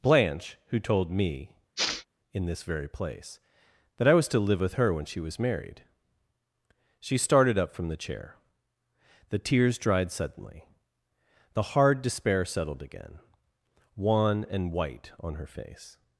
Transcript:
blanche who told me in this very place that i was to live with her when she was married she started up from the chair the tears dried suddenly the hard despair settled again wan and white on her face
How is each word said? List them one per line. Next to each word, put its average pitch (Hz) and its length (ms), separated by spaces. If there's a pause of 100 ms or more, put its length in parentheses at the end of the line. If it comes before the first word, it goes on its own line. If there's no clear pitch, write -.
blanche 123 560 (100)
who 120 120
told 95 320
me 87 460 (760)
in 95 140
this 85 180
very 76 240
place - 520 (580)
that 120 100
i 156 60
was 165 160
to 120 100
live 101 220
with 92 120
her 113 200
when 76 120
she - 140
was 80 180
married 107 460 (1120)
she 135 200
started 131 400
up 90 160
from 85 160
the 78 80
chair - 400 (920)
the 104 100
tears 123 400
dried 92 340
suddenly - 580 (840)
the - 240
hard 139 260
despair 98 440
settled 76 360
again 50 380 (760)
wan 107 520
and 92 220
white 78 480
on 82 140
her 73 140
face - 500 (220)